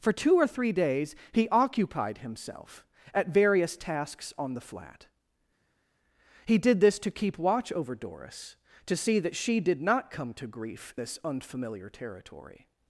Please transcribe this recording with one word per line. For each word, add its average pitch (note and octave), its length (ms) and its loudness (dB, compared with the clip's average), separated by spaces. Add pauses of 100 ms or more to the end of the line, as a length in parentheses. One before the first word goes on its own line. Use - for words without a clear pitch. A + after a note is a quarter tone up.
For A3 100 2
two D#4 240 4
or E4 120 6
three B3 240 -2
days D3+ 440 0 (160)
he A3+ 180 4
occupied F#3 680 2
himself - 680 -14 (280)
at G3 160 0
various G3 480 4
tasks - 600 -6
on C3+ 160 -4
the B2 80 -8
flat. F2+ 460 -16 (1400)
He A3+ 120 4
did A3 220 4
this G3+ 200 6
to G#3 100 -4
keep - 280 -4
watch G3 340 0
over B2+ 220 -4
Doris, F2 600 -14 (300)
to F3+ 100 -2
see A3 240 2
that D#3+ 160 -4
she A3+ 240 0
did E3 220 0
not A3+ 280 0
come B2+ 240 -10
to - 120 -12
grief A2 480 -12
this - 300 -10
unfamiliar B2 640 -6
territory. - 800 -16 (200)